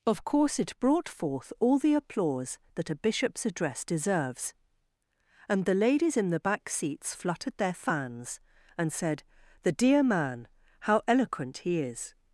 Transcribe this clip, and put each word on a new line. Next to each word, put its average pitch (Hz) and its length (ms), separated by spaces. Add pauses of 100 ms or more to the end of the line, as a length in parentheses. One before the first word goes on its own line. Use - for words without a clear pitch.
Of 220 180
course 294 360
it - 200
brought 294 280
forth - 520
all 254 180
the 302 160
applause 151 640 (160)
that - 160
a 156 60
bishop's - 500
address 175 400
deserves, 156 680 (920)
and 190 180
the 190 100
ladies 285 420
in 202 120
the 165 100
back 196 300
seats - 440
fluttered - 440
their 185 160
fans, 123 680 (400)
and 160 120
said: 156 300 (400)
"The 175 120
dear 277 280
man, 143 460 (400)
how 214 180
eloquent 214 520
he 175 240
is." 120 320 (200)